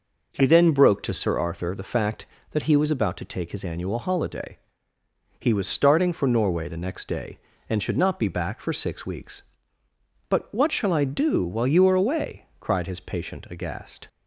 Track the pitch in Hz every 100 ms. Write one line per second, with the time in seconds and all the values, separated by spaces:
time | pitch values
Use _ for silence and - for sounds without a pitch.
0 | _ _ _ - 131 165 175 139 135 98
1 | - 95 110 67 85 85 87 95 98 117
2 | 107 104 - _ _ 92 123 147 151 139
3 | 101 - 95 92 85 98 87 82 90 113
4 | 185 180 98 - - - _ _ _ _
5 | _ _ _ _ 127 104 92 - 143 160
6 | 180 165 135 117 101 85 80 82 90 -
7 | - 82 60 - _ _ _ 107 - 117
8 | 185 185 101 90 87 - - 151 - -
9 | - 82 - - _ _ _ _ _ _
10 | _ _ _ 190 - 214 302 - 202 165
11 | 139 143 302 190 87 107 127 160 185 185
12 | 202 254 - - _ _ - 92 85 90
13 | - 90 82 78 - 92 87 - - -
14 | - _